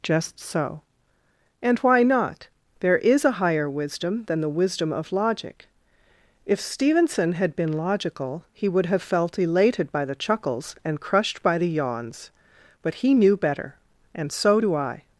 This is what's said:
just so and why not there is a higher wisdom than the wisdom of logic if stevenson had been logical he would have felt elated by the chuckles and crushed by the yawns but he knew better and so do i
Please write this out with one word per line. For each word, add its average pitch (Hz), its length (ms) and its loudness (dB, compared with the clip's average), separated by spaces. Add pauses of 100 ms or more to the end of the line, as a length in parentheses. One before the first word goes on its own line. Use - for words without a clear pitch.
just - 360 -2
so 151 420 -6 (800)
and 240 180 2
why 247 240 4
not 247 440 0 (320)
there 180 180 2
is 262 260 4
a 269 100 2
higher 165 360 0
wisdom 151 560 -6
than 160 160 -2
the 156 80 -2
wisdom 170 420 -2
of 156 200 -6
logic 214 560 -4 (760)
if 196 160 0
stevenson 285 720 2
had 170 240 -2
been 156 200 0
logical 160 680 -4 (100)
he 202 140 -2
would 180 180 2
have 180 160 0
felt 170 360 0
elated 180 520 2
by 143 140 -2
the 135 100 -6
chuckles 143 680 -4
and 151 160 -4
crushed - 420 -2
by 170 160 2
the 175 100 0
yawns 123 640 -4 (500)
but 160 140 -4
he 269 180 2
knew 202 240 6
better 143 380 -4 (400)
and 147 160 -6
so 208 300 2
do 214 160 2
i 139 280 -4 (180)